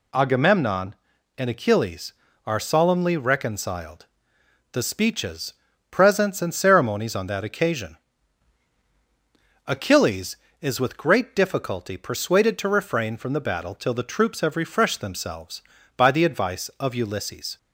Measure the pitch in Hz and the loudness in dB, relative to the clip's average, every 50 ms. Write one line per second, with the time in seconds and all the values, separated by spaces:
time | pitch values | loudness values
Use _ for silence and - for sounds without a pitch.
0 | _ _ - 131 139 131 135 123 139 180 214 190 135 110 95 92 95 107 - _ | _ _ 0 0 2 2 2 4 4 4 4 4 2 0 0 -2 -4 -6 -10 _
1 | _ _ _ _ _ _ _ - 131 120 120 - - 233 233 185 120 92 82 82 | _ _ _ _ _ _ _ -6 -4 -4 -4 -2 2 2 4 4 2 -2 -6 -12
2 | - - _ _ _ _ _ _ _ 110 110 107 - - - 156 165 180 180 180 | -14 -16 _ _ _ _ _ _ _ -4 -4 -2 -2 2 2 4 4 4 2 2
3 | 175 175 175 160 117 123 135 135 - 120 107 98 - 104 92 87 82 78 80 _ | 0 0 -2 0 2 0 0 0 0 -6 -6 -4 -6 -6 -6 -6 -8 -12 -16 _
4 | - _ _ _ _ _ _ _ _ _ _ _ _ _ - 127 117 - - - | -20 _ _ _ _ _ _ _ _ _ _ _ _ _ -6 -6 -6 -4 -2 0
5 | 214 226 220 - - 92 80 78 - - _ _ _ _ _ _ _ _ - - | 0 0 0 -2 -8 -8 -8 -10 -12 -12 _ _ _ _ _ _ _ _ 2 6
6 | 185 202 202 214 208 202 185 - 175 170 - - - 196 190 180 135 113 101 101 | 6 6 6 4 -2 -2 -2 -4 -6 -6 -4 2 4 6 6 6 6 2 -2 -2
7 | 110 110 - 104 92 92 104 98 101 104 - - 165 165 170 127 101 82 82 _ | -4 -4 -4 -4 -4 -4 -4 -4 -6 -8 -2 0 0 0 0 -4 -8 -12 -14 _
8 | _ _ _ _ _ _ _ _ _ _ _ _ _ _ _ _ _ _ _ _ | _ _ _ _ _ _ _ _ _ _ _ _ _ _ _ _ _ _ _ _
9 | _ _ _ _ _ _ _ _ _ _ _ _ _ - 135 - - - 277 302 | _ _ _ _ _ _ _ _ _ _ _ _ _ -6 -6 -4 2 4 6 6
10 | 233 135 98 95 92 - - _ _ _ _ _ - 143 117 - 131 117 - - | 6 4 0 -2 -8 -10 -12 _ _ _ _ _ -6 -4 -2 -2 -2 -4 -4 -4
11 | - 147 190 247 247 - _ - 190 - - 139 - - 101 90 - - 95 - | 2 2 2 2 2 -2 _ 0 0 0 0 -6 -4 -4 -8 -8 -8 -10 -12 -12
12 | - - 123 - - - 175 196 220 226 202 - - 196 202 202 190 - - 113 | -8 -8 -6 -6 -2 2 2 4 4 2 0 -2 -2 0 0 0 0 0 -2 -2
13 | 113 110 113 - - 127 139 151 135 110 92 85 85 87 98 _ - 131 120 120 | -2 -2 -6 -6 -6 -4 -4 -2 -2 -2 -4 -2 -4 -8 -10 _ -4 -2 -2 -2
14 | 120 - - - 220 226 - - - 160 - 165 160 - - - 226 - - - | -4 -6 0 0 0 0 0 -4 -4 -2 -2 -4 -8 -4 0 0 0 0 0 -6
15 | - 101 87 - - 95 82 80 80 _ - - _ _ _ _ _ _ _ - | -8 -8 -8 -8 -8 -8 -8 -10 -12 _ -18 -18 _ _ _ _ _ _ _ 4
16 | 123 135 139 160 170 165 127 - 101 90 92 - - - _ _ 139 131 120 120 | 4 6 6 4 2 2 2 0 -2 -2 -2 -6 -10 -12 _ _ -6 -4 -2 -2
17 | 117 104 104 101 - - - - - - - _ _ _ | -4 -4 -4 -6 -8 -10 -12 -12 -12 -12 -12 _ _ _